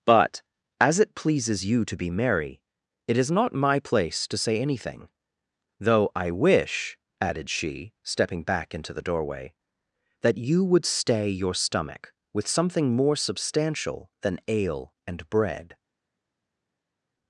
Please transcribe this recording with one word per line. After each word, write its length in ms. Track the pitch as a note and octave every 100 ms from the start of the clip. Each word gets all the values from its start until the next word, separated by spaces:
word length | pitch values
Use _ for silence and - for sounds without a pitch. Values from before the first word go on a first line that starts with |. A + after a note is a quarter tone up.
But 360 | - A2+ F2 - _ _ _ _
as 200 | B2+ E3+
it 160 | G#3+
pleases 500 | - D#3+ D3+ A2+ G2+
you 200 | G2 A#2+
to 120 | G#2 F#2
be 120 | F2
merry 520 | F2+ B2+ F#2 C#2+ C#2 _ _ _ _ -
it 100 | A#2+
is 140 | C3
not 220 | F3+ B3
my 240 | C#3 C#3 C#3
place 480 | - A2+ E2 - -
to 100 | G#2+
say 240 | - A2
anything, 480 | C#3 B2+ - B1 - _ _ _ _ _ _ _
though 320 | G#2 A2 G2+
I 160 | - F2+
wish," 680 | F2 E3 C#3+ C#2+ - - - _ _
added 300 | F#2+ D#2 C#2+
she, 420 | - D#2+ C2+ G2 _
stepping 400 | - - F#2 F2
back 300 | D#2+ F2+ D#2+
into 200 | E2 D#2
the 80 | C2+
doorway," 520 | E2 E2 D2 C2+ C2 _ _ _ _ _ _ _
that 160 | A#2+ G2
you 260 | A#2+ E3+
would 220 | F#3+ F3
stay 420 | - - - A2 G#2
your 280 | F#2 F#2+
stomach 580 | F2+ - G2+ D2 - - _ _
with 120 | G#2
something 500 | - - F3 F3 C#3
more 200 | A#2+ C#3
substantial 960 | D3 - F#2+ - D3+ D#3 D3+ - C#2 - _
than 160 | G2+ F#2 -
ale 460 | A2 F#2+ C#2+ B1+ _ -
and 200 | F2 D#2+
bread." 460 | G#2+ G#2 D2 E2 - _ _ _ _ _ _ _ _ _ _ _ _ _ _